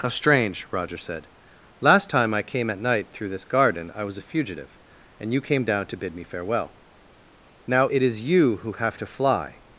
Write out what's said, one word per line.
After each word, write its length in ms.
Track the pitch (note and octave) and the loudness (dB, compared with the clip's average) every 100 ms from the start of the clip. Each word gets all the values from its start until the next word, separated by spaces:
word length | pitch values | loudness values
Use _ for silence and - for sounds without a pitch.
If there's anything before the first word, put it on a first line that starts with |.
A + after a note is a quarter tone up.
"How 80 | B2 | -2
strange," 560 | - D3+ C#3+ A2 F2 - | 0 4 4 2 -4 -6
Roger 260 | F#2+ E2+ E2+ | -6 -4 -8
said. 300 | - E2 - - - - - - | -8 -10 -10 -20 -20 -20 -20 0
"Last 300 | C3+ F#3+ - | 4 4 4
time 240 | C#3 A2+ | 2 2
I 80 | G#2+ | 0
came 300 | - C3 A2+ | -2 -2 -2
at 80 | F#2+ | -2
night 340 | A#2+ A2+ F#2 | 0 0 -2
through 160 | - G#2 | -8 -8
this 160 | F#2+ | -8
garden 480 | - B2+ C3 E2+ E2+ | -2 4 4 2 -8
I 120 | G#2+ G#2 | -8 -8
was 120 | G2+ | -8
a 40 | |
fugitive, 580 | - D#3+ B2 D#2+ C2+ - - - - - | -6 -4 -4 -8 -14 -20 -20 -20 -20 -10
and 140 | A2 | -2
you 80 | C3 | -2
came 240 | - C#3 A2+ | 0 0 2
down 220 | G2+ F#2+ | 0 -2
to 100 | F2+ | -6
bid 180 | F#2 | -8
me 80 | E2+ | -8
farewell. 540 | F2 F2+ F2+ A2+ D2+ - - - - - - - - - - | -10 -8 -2 -2 -4 -12 -20 -20 -20 -20 -20 -20 -20 -16 0
Now 200 | B2+ | 2
it 200 | C3+ C#3 | 4 4
is 240 | B2+ A2 B2 | 2 0 2
you 300 | F3+ C#3+ G2+ | 4 4 2
who 160 | A2+ | -6
have 240 | G2 A2+ - | -4 -4 -4
to 80 | |
fly!" 560 | G#2 - C3+ G#2 C#2 - - | -12 0 2 2 -2 -14 -20